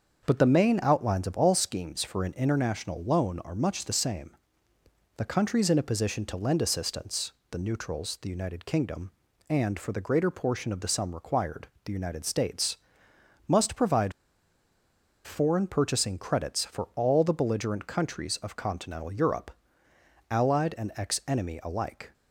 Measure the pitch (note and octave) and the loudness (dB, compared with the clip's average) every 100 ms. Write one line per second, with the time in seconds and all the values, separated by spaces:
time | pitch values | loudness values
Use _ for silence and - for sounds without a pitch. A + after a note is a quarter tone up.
0 | _ _ - C3 B2+ D3+ A3 A3+ C3 D3+ | _ _ 0 4 6 8 6 4 4 4
1 | A#2 F#2+ F#2 F2+ E3 F#3 - F#2+ E2+ D#2+ | 4 0 0 4 4 4 0 -4 -6 -6
2 | - G2 F#2 - C3 C#3+ A#2+ G#2 - D#2 | -4 -2 -2 0 2 2 2 -2 -6 -6
3 | F#2 E3 G#2+ F2 - F2+ F3 - - - | 0 2 2 -4 -6 -2 0 -2 -4 -2
4 | C#3 F#2 - _ _ _ _ _ _ _ | -2 -4 -8 _ _ _ _ _ _ _
5 | _ - A2+ - G#3 A#3 F#3 D3+ - G#2+ | _ -8 -2 0 2 2 4 4 2 0
6 | G#2+ - G#2 F#2 A2 E3 - - - - | 0 -2 -6 -4 0 2 2 0 -4 -6
7 | G2+ - - _ _ F2 G2 A2+ - D2+ | -6 -6 -6 _ _ -6 -4 -4 -4 -6
8 | G2 - G2+ F2+ F#2 F2 - D#3+ B2 D2+ | -6 -6 -6 -4 -6 -6 -2 -2 0 -4
9 | F#2 _ _ _ _ D3+ G#2+ G2 - G2+ | -10 _ _ _ _ 2 2 0 -4 -4
10 | G2 C#3+ F3+ - B2+ A#2+ A#2+ F#2+ F#2+ - | 2 2 2 0 -2 0 -2 -4 -2 -2
11 | F#2 E2+ - C3+ F2 - - _ - G2 | -2 -6 -2 0 0 -6 -16 _ -6 -2
12 | F2+ D#2+ - - A2+ - - - _ _ | -2 -4 -2 0 0 0 -4 -4 _ _
13 | _ _ _ _ - F#3+ - - A#3 B2+ | _ _ _ _ 2 2 2 0 2 4
14 | G2+ - _ _ _ _ _ _ _ _ | 2 -4 _ _ _ _ _ _ _ _
15 | _ _ - - D3+ F3 F#3+ - C#3+ B2+ | _ _ -16 0 2 2 2 2 2 2
16 | G#2+ F#2 - - D#2 - - - F#2+ - | 0 -4 0 0 0 -4 -6 -6 -6 0
17 | B2 C#3+ D#3+ E3 B2 A2 A2 G#2 - - | 4 4 4 2 0 0 0 -4 -2 -2
18 | D#3+ - D#2 - - - G2+ E2+ - E2 | -2 -4 -6 -6 -8 -6 -6 -6 -8 -8
19 | D#2+ G2 D3+ A#1 - - _ _ _ _ | -8 0 0 0 -6 -20 _ _ _ _
20 | _ _ _ A2+ B2+ C#3+ D#3+ - G#2 - | _ _ _ 2 4 4 0 -2 -6 -6
21 | A#2 - - C3 F2+ D#2+ E2+ F#2+ G2+ - | -4 -4 -2 -2 -2 -6 -6 -4 -6 -8
22 | - _ _ | -20 _ _